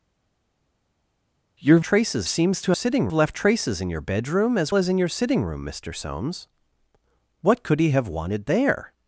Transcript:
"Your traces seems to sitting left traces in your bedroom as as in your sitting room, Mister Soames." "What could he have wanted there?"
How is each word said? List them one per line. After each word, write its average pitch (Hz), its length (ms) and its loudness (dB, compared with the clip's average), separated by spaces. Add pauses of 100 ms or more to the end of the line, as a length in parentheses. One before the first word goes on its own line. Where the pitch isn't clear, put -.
(1600)
"Your 160 240 8
traces 202 440 0
seems 175 360 0
to 185 100 0
sitting 233 400 0
left 156 240 0
traces 202 440 0
in 92 100 -2
your 80 120 -4
bedroom 156 560 -2
as 160 160 -2
as 185 140 2
in 185 80 2
your 180 120 2
sitting 240 360 0
room, 73 180 -6
Mister 73 300 -10
Soames." 82 540 -8 (960)
"What 214 200 2
could 147 160 0
he 165 120 2
have 131 180 0
wanted 87 380 -6
there?" 233 440 0 (160)